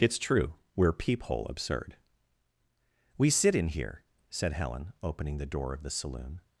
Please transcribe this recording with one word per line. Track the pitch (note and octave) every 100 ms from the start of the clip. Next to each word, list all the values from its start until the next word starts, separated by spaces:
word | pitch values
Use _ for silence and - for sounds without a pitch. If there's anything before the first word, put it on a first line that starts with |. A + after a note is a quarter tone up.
It's | A2+ -
true. | - B2+ D2+ - _
We're | - F2
peephole | - - A#2+ - A#1+
absurd." | - - - B1+ - - _ _ _ _ _ _ _ _ _ _ _ -
"We | D3
sit | - G3+
in | E3+ E2
here," | D2 A1 - _ _ _
said | - F2
Helen, | D2 C2 A#1+ D#2+ -
opening | E2+ D2+ D2+ D2
the |
door | C#2 D2 C2
of | C#2+
the | C#2+
saloon. | - D2 B1+ B1 F2 _ _